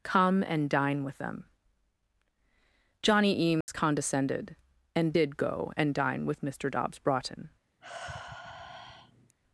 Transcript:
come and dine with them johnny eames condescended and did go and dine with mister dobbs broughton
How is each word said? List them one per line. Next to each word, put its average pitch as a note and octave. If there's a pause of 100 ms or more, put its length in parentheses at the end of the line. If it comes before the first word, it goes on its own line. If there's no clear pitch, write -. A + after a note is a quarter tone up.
come F#3+
and D3+
dine C#3+
with C3+
them - (1500)
johnny G#3
eames E3
condescended D3 (400)
and E3
did D3+
go -
and D3
dine C#3
with D3+
mister C#3
dobbs B2+
broughton - (2000)